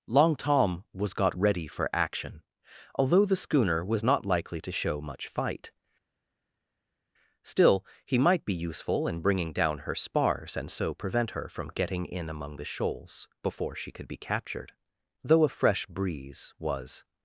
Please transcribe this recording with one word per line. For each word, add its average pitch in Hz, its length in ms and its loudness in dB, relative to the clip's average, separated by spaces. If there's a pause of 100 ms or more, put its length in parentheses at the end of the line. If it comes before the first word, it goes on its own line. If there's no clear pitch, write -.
Long 147 280 6
Tom 110 480 2 (100)
was 95 200 -2
got 92 260 2
ready 90 300 2
for - 260 -4
action, - 500 -4 (520)
although 156 300 4
the 190 180 0
schooner 90 420 2
was 104 160 0
not 120 240 2
likely 87 360 0
to 95 100 -8
show 78 300 -2
much 73 260 -8
fight; - 460 -6 (1700)
still 117 440 4 (200)
he 123 120 0
might 170 260 4
be 85 240 -2
useful 101 400 -2
in 85 140 -4
bringing 90 320 2
down 78 340 -2
her 76 80 -4
spars, 82 600 -2
and 71 120 -4
so 85 240 -2
prevent 117 380 -2
her 73 160 -8
from 80 240 -8
getting 90 340 -2
in 82 240 -6
among 73 280 -8
the 73 80 -10
shoals - 640 -6 (120)
before 80 340 -4
she - 180 -10
could 71 160 -12
be 69 80 -10
captured. - 560 -6 (500)
Though 156 220 6
a 143 40 -2
fresh - 360 2
breeze 82 760 -6
was 69 460 -4 (180)